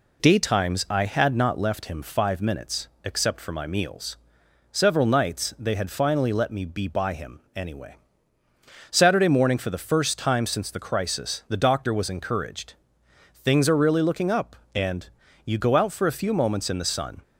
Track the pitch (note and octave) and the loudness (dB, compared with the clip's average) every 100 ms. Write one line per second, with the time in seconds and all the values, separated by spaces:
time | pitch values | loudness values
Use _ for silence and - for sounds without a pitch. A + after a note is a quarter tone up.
0 | _ _ D3+ G3+ - G#2 F2+ F#2 - G2+ | _ _ 4 4 4 0 2 -2 -2 -2
1 | G2 - C#3 A#2+ B2 - G#2+ G#2 - D#2+ | 0 2 2 2 0 0 -4 -4 -8 -10
2 | - - G2+ F2+ G#2+ D#2+ - - - _ | -4 -2 -2 -2 -2 -4 -6 -10 -10 _
3 | - - A2+ - - E2 D2+ F#2+ D2+ G1+ | -10 -2 -4 -4 -10 -8 -4 -4 -4 -8
4 | - - _ _ _ _ _ - G3+ D#3+ | -14 -14 _ _ _ _ _ 2 2 4
5 | A#2+ C3+ F#2+ E2 - - A2+ G2+ F#2 - | 4 2 0 -4 -8 -6 -4 -2 -4 -2
6 | C#3+ D3+ B2+ G#2+ A2+ G#2 F2+ F2+ F#2+ G2 | 0 2 0 0 -2 -4 -6 -6 -4 -2
7 | F#2+ D#2+ C#2 - _ G2+ F2 C#2 B1+ - | -4 -6 -12 -16 _ -10 -10 -10 -16 -20
8 | _ _ _ _ _ _ - - - - | _ _ _ _ _ _ -20 -20 -6 4
9 | F3 F#3+ F#3+ C3 B2+ B2+ A2 F2+ - D#3 | 6 6 6 6 4 2 -2 -6 0 0
10 | C#3+ - - B2 A#2 A2 G2 - - A2 | 0 -2 0 0 0 -4 -6 -10 -4 -2
11 | F#2 - - - _ G#2 C3 C3+ - A2 | -2 -6 -8 -10 _ 2 2 2 0 -2
12 | G2 F#2 - A2+ C#2+ - - - _ _ | -2 -6 -4 -4 -4 -10 -16 -20 _ _
13 | _ _ _ _ C3+ C#3+ C#3 D#3 D3+ D#3+ | _ _ _ _ 2 4 4 4 4 4
14 | D#3+ D#3 F3+ A3 - - _ G2+ F#2+ F2+ | 0 0 -2 -2 -4 -14 _ -2 -2 -4
15 | - _ _ _ - A2 A#2+ C#3 G3+ - | -10 _ _ _ -4 0 4 4 2 0
16 | F#3 - G3 G#3 A2+ G#2 - F#2 E2+ - | -2 0 -2 0 0 0 -2 -4 -4 -4
17 | C#2 - _ | -8 -12 _